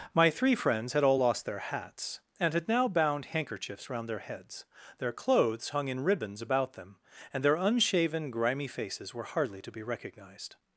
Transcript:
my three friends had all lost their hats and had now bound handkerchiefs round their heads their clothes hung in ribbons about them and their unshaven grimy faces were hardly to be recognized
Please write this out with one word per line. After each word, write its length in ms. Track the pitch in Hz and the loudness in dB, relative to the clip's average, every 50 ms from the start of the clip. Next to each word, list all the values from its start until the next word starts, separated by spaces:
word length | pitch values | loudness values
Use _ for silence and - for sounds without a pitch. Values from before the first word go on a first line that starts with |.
| - - _ | -20 0 _
my 160 | 165 165 165 | 6 6 6
three 260 | 156 - 254 269 247 | 6 4 2 2 2
friends 380 | - - 139 117 110 113 123 - | 4 2 2 2 2 0 0 2
had 100 | 151 143 | 4 6
all 160 | 135 135 | 6 6
lost 280 | 131 127 120 110 - - | 6 4 4 2 2 -4
their 140 | 120 104 98 | -6 -6 -6
hats 600 | - - 147 127 90 92 _ - - - - - _ _ _ - | -6 -6 -6 -6 -8 -10 _ -10 -10 -10 -10 -12 _ _ _ -2
and 140 | 185 165 147 | -2 0 0
had 140 | 170 165 | 0 0
now 200 | - 226 247 254 | 0 0 2 0
bound 400 | 240 175 165 156 151 147 147 139 | 2 2 2 2 2 2 -2 -6
handkerchiefs 640 | - - 160 147 - 110 95 - - 104 - - - | -4 -4 -4 -2 -2 -6 -8 -8 -10 -10 -12 -8 -6
round 180 | 131 117 117 | -6 -6 -4
their 120 | 113 110 101 | -4 -6 -6
heads 460 | - - 117 92 95 _ - - - _ _ - - - - _ | -6 -8 -10 -12 -12 _ -16 -16 -18 _ _ -20 -20 -20 -10 _
their 120 | 131 120 | -4 -4
clothes 580 | - - - - 262 220 143 113 110 113 - - | -4 -2 0 4 4 4 4 2 0 -4 -6 -4
hung 180 | - 147 143 | -4 -2 -2
in 140 | 135 131 127 | -2 -4 -2
ribbons 400 | 135 175 202 160 117 101 101 104 | 0 0 0 0 -2 -6 -6 -10
about 320 | 113 110 135 135 131 - - | -2 0 0 0 0 -2 -6
them 240 | - 90 95 101 _ _ _ - - - - | -16 -16 -16 -18 _ _ _ -20 -20 -18 -8
and 120 | - 135 131 | -6 2 4
their 120 | 147 151 | 4 4
unshaven 760 | 170 190 208 240 240 - - - 175 165 156 151 160 156 139 | 4 2 2 2 2 2 2 4 2 2 2 0 -4 -6 -4
grimy 380 | 117 113 117 120 135 139 143 | -2 0 2 2 2 0 -4
faces 460 | 127 - - 113 95 - - 101 - - | -6 -6 -6 -6 -6 -6 -10 -10 -10 -8
were 100 | 120 104 | -10 -10
hardly 380 | - - 175 147 117 98 98 | -4 0 0 0 0 -2 -10
to 100 | - 117 | -12 -10
be 100 | 110 110 | -10 -8
recognized 760 | 107 117 120 - - 104 _ - 101 95 98 101 - - - _ _ _ _ | -6 -4 -6 -6 -6 -14 _ -14 -20 -20 -16 -16 -16 -16 -16 _ _ _ _